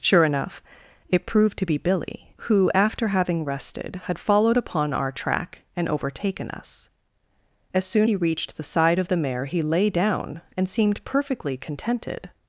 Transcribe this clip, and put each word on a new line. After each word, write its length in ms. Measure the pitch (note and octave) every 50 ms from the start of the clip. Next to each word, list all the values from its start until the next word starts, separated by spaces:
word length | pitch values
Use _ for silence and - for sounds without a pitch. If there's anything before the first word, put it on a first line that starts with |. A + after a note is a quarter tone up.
Sure 240 | - - G3+ F3 D#3+
enough, 360 | D3+ D3 C#3 C3+ - - - _ - - - - - _ _ _
it 180 | _ - F3 -
proved 320 | - - G#3+ G#3+ G#3+ - -
to 60 | F#3+
be 120 | D#3 D#3
Billy, 560 | D3 _ F3+ F#3+ E3+ - - - - - - _ _ -
who, 240 | - A3 G3+ F#3+ F3+ -
after 360 | F#3 G3+ G#3+ - - A#3+ G#3
having 360 | G3 F#3+ F3+ F3+ E3+ E3 D#3
rested, 560 | C#3+ C#3 C#3 - - - - - - - F#3 -
had 140 | - F3 -
followed 380 | - - G3+ G#3 A3 A3+ A3+
upon 360 | A#3+ A#3 - - D#3+ D3+ D3 C#3
our 180 | - C#3 C3+
track 520 | C3+ - - C#3 B2+ - - - - - _ _ _
and 120 | F3+ E3+
overtaken 640 | - D#3 D3 - C#3 C#3 - - G3 F#3+ - - -
us. 400 | - - - - - - - _ _ _ _ _ _ _ _ _ _ _ _ _ _ _ _ _ -
As 120 | F#3 F#3+
soon 240 | - - G#3+ G#3+
he 120 | A3+ G#3+
reached 400 | F3+ F3 E3 E3 - - - -
the 80 | - D3+
side 340 | - - E3+ D#3+ E3 F3
of 120 | F#3 F3+
the 80 | - F#3
mare 300 | F3 D3+ C3+ B2+ B2 C3+
he 160 | C#3+ F3+ F3
lay 280 | D#3 D3+ D#3+ F3 G3+ G#3+
down 520 | - E3+ F#3+ G#3+ E3+ - - - - E3 - _ _
and 140 | - F#3 F#3
seemed 340 | - - G#3+ G#3 G3+ - _
perfectly 540 | - - C#4 C#4+ - C4+ - - D3 C3+
contented. 720 | C3 - - D3 - - A3 B3 A3+ - - - - - F3+ _ _ _